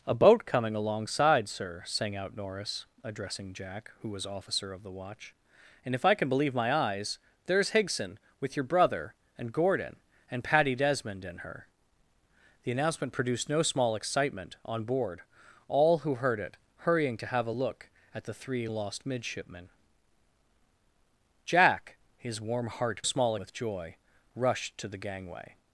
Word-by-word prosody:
"A 125 - +1
boat 205 - +9
coming 115 -5 0
alongside, 110 +5 +3
sir," 90 -3 -8
sang 105 -2 -2
out 100 +4 -8
Norris, 100 -1 -6 0.2
addressing 95 -2 -8
Jack, 95 +3 -11
who 115 - -9
was 100 -2 -6
officer 100 0 -4
of 95 - -14
the 100 -3 -14
watch, 95 +2 -13 0.5
"and 125 - -4
if 130 - -3
I 195 +3 +8
can 210 - 0
believe 135 +1 +1
my 120 +1 +2
eyes, 105 -10 0 0.3
there's 190 +1 +3
Higson, 150 - +1 0.2
with 135 -1 -5
your 145 - -1
brother, 175 +7 +3 0.2
and 120 -1 -8
Gordon, 175 +3 +1 0.3
and 125 -1 -6
Paddy 155 -4 +5
Desmond 125 -8 -1
in 90 -2 -11
her." - - -13 1.0
The 125 - -3
announcement 145 +1 -1
produced 125 -3 -1
no 150 +2 +2
small 130 -9 +2
excitement 110 -2 -2
on 115 -1 -5
board, 125 -8 -2 0.5
all 160 +5 +5
who 145 -2 -2
heard 125 -3 0
it - - -9 0.2
hurrying 160 -8 +2
to - - -8
have 120 -2 0
a 115 - -4
look 125 +4 -4 0.2
at - - -9
the - - -9
three 125 -4 -5
lost 105 0 -6
midshipmen. 110 -8 -7 1.8
Jack, - - +5 0.2
his 115 -3 -7
warm 120 +2 -3
heart 115 +1 -4
small 125 -9 +2
with 95 -3 -9
joy, 95 -9 -7 0.4
rushed - - -1
to - - -7
the 100 -1 -11
gangway. 95 -3 -10
120 Hz, 160 wpm, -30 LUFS, 100-140 Hz, 1.8 s, boat